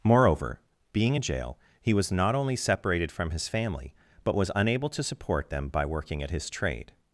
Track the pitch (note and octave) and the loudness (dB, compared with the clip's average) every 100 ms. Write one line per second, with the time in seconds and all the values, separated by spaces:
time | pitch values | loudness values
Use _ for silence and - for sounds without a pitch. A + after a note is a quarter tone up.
0 | A2 A#2+ A#2+ D2+ B1 - _ _ _ G#2+ | 6 6 6 4 -2 -8 _ _ _ 0
1 | A2+ D3 B2+ C2+ B1 - _ _ - G2+ | 2 0 -2 -4 -6 -12 _ _ 0 2
2 | F#2+ F#2 F#2+ C3+ C3+ B2+ - F#2+ G2+ F2 | 2 0 2 0 -2 -2 0 0 0 0
3 | E2 - E2 D#2+ - A2 A2+ C#2 C2 _ | -2 -4 -4 -4 -4 -4 -4 -6 -10 _
4 | _ - - G2+ F#2+ G2+ G#2+ B2+ D3 - | _ -4 -2 0 0 2 2 2 -2 -4
5 | C#3+ - - D#2+ - C#2+ C#2 D#2 D2 D#2+ | -6 -6 -2 -2 0 -6 -2 -2 0 -4
6 | - D2+ C#2 D#2 - - F#2+ A#1 - _ | -4 -6 -4 -6 -6 -4 -4 -4 -10 _
7 | _ | _